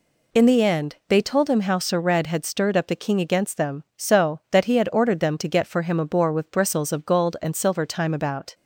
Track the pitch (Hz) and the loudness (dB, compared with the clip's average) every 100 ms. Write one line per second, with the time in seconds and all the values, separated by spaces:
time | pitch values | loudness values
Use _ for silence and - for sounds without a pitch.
0 | _ _ _ 226 233 247 214 165 147 - | _ _ _ 4 6 6 4 0 -4 -10
1 | _ 196 214 269 294 233 190 185 - 180 | _ 2 2 0 2 0 0 -2 -2 -2
2 | 175 175 156 165 - - 202 190 - 170 | 0 0 0 -4 -6 -2 0 0 -2 -6
3 | - 202 165 180 202 - 147 139 - _ | -2 -2 0 -2 -2 -4 -4 -4 -14 _
4 | - 208 160 156 _ 190 208 247 196 220 | 2 4 4 -4 _ 0 2 0 0 0
5 | 240 170 156 156 160 175 - 175 165 165 | 0 0 -2 -2 -2 -2 0 -4 -2 -2
6 | 156 180 165 156 160 190 190 160 147 151 | 0 0 0 -2 -4 -2 0 -2 -4 -6
7 | - 180 170 - 160 160 196 180 156 - | 0 0 0 -4 -6 -2 -2 -2 -6 -4
8 | 160 151 151 139 - - | -4 -2 -4 -6 -12 -20